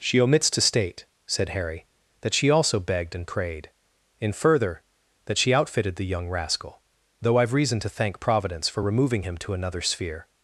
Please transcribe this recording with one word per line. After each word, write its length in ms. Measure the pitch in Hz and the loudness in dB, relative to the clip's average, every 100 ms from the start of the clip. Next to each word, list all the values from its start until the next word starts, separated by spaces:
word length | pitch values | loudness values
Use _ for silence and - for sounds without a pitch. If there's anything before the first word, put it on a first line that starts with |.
"She 160 | - 127 | 2 2
omits 300 | 123 151 - | 4 4 2
to 120 | - | 2
state," 440 | - 127 92 - - _ - | 2 2 -2 -8 -20 _ -8
said 220 | - 95 | -4 -2
Harry, 360 | 98 85 82 _ _ _ _ | -4 -6 -8 _ _ _ _
"that 120 | 110 | -2
she 160 | - 139 | 2 4
also 300 | 151 151 110 | 4 4 0
'begged 340 | 90 90 85 | 0 -2 -4
and 140 | 90 87 | -8 -6
prayed' 420 | - 87 80 - _ _ _ _ _ | -4 -4 -6 -14 _ _ _ _ _
in 100 | 107 | -4
further 500 | 101 156 156 101 87 _ _ _ _ - | 2 4 4 2 -4 _ _ _ _ -4
that 120 | 104 | 0
she 160 | 127 | 4
outfitted 420 | 127 156 - 98 90 | 2 2 -2 -2 -4
the 100 | 95 | -4
young 240 | 90 87 | -4 -4
rascal, 500 | 90 80 - 73 - _ _ _ _ | -4 -4 -6 -6 -18 _ _ _ _
though 180 | 113 120 | 2 4
I've 140 | 120 | 4
reason 300 | 135 139 117 | 2 2 0
to 80 | 101 | -4
thank 280 | - 110 - | -4 -4 -2
Providence 520 | - 110 95 85 - | 0 2 0 -4 -4
for 120 | - | -2
removing 440 | 101 113 139 113 | 0 2 2 0
him 160 | 92 85 | -4 -8
to 160 | - | -6
another 280 | 92 92 87 | -4 -4 -4
sphere." 460 | - - 90 80 - _ | -4 -4 -6 -8 -14 _